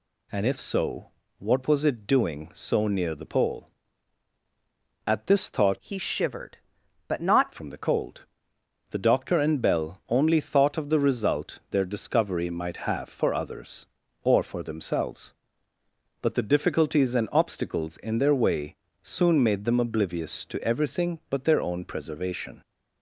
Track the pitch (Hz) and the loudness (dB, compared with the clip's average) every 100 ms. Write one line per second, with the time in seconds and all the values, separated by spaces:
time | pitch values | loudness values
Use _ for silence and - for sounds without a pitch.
0 | _ _ _ 101 110 139 - 101 80 64 | _ _ _ -2 0 0 0 0 0 -4
1 | - _ _ _ 104 131 131 147 151 120 | -12 _ _ _ 0 0 2 2 2 -2
2 | 101 135 95 73 80 - - 113 107 98 | 0 2 2 -4 -8 -6 0 0 2 0
3 | 87 76 - 135 104 62 - _ _ _ | -2 -4 -4 0 0 -2 -14 _ _ _
4 | _ _ _ _ _ _ _ _ _ _ | _ _ _ _ _ _ _ _ _ _
5 | - 110 - 196 - - 98 98 - 98 | -2 -2 2 2 2 2 2 2 -6 -8
6 | - - 160 101 64 - _ _ _ _ | -4 -2 -2 -4 -14 -18 _ _ _ _
7 | _ 147 175 220 269 - 76 - - 113 | _ -4 2 2 2 -8 -12 -4 0 0
8 | 62 - - _ _ _ _ _ _ 101 | -2 -14 -20 _ _ _ _ _ _ 0
9 | 110 127 - 175 151 147 107 85 80 90 | 2 2 2 0 2 2 2 2 -2 -8
10 | _ 123 156 160 - 139 143 - 143 151 | _ 0 2 2 2 4 4 0 0 2
11 | 143 123 104 76 80 - _ 101 92 101 | 2 2 0 0 -6 -14 _ -2 0 -2
12 | - 120 104 87 87 85 87 87 - 85 | 2 2 2 0 -2 -2 -6 -4 -4 -4
13 | 65 - 147 76 78 60 60 - - _ | -6 -2 0 0 -4 -8 -8 -10 -10 _
14 | _ _ 127 117 - 90 80 78 - 143 | _ _ 2 4 2 -6 -6 -6 -2 -2
15 | 71 - - _ _ _ _ _ _ _ | -2 -6 -12 _ _ _ _ _ _ _
16 | _ _ 117 - 104 143 175 151 151 151 | _ _ -2 -2 0 2 2 2 2 2
17 | 131 123 113 151 170 - 98 85 80 - | 2 0 0 0 0 -4 -2 -2 -4 -6
18 | 110 113 143 139 107 80 73 _ _ _ | -4 0 0 2 2 0 -4 _ _ _
19 | - - 175 160 117 101 104 120 120 110 | -4 2 4 4 4 2 0 0 0 0
20 | 95 85 80 - - - 113 120 147 - | 0 0 -4 -4 -4 -4 -2 -2 -2 0
21 | 175 165 _ 135 156 151 78 90 90 80 | -2 -4 _ -2 2 2 2 -4 -4 -8
22 | 76 76 90 87 - 60 _ _ _ _ | -8 -4 -4 -4 -8 -16 _ _ _ _